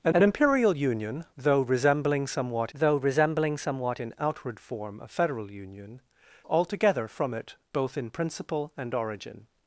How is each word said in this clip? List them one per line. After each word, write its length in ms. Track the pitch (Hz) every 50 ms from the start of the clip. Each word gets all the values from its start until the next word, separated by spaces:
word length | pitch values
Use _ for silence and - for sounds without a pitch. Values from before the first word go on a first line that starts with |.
| -
An 120 | 160
an 120 | 175 175
imperial 520 | 196 208 202 - 294 285 269 262 240 208 175
union, 520 | 139 143 131 117 110 107 104 123 160 170 _ _
though 240 | - 127 147 139 139
resembling 640 | 131 117 131 123 123 143 143 151 139 147 147 143 139
somewhat 460 | 131 - - 127 127 117 117 113 110 -
though 220 | 135 156 151 151
resembling 600 | 139 127 139 131 147 151 160 160 160 156 151 151
somewhat 420 | 143 - 151 135 135 127 123 120 -
in 160 | 120 117 - -
outward 400 | 151 151 151 - - 131 110 -
form 400 | - - 131 107 104 104 101 -
a 80 | - 117
federal 420 | - - 175 160 139 113 107 101
union, 480 | 101 101 98 95 98 101 101 101 117 127 _ _ _ _ _ _ - _ _ -
altogether 600 | 165 165 175 - 208 180 - 208 170 135 113 110
from 260 | - - 151 131 120
it 220 | 113 - - - _ _ _ -
both 240 | 143 135 131 - 143
in 120 | 123 113
principle 600 | - - 170 165 - - 175 - 170 151 147 147 _ -
and 160 | 131 120 123
origin. 540 | 123 113 110 107 95 - 113 107 107 110 _ _ _ _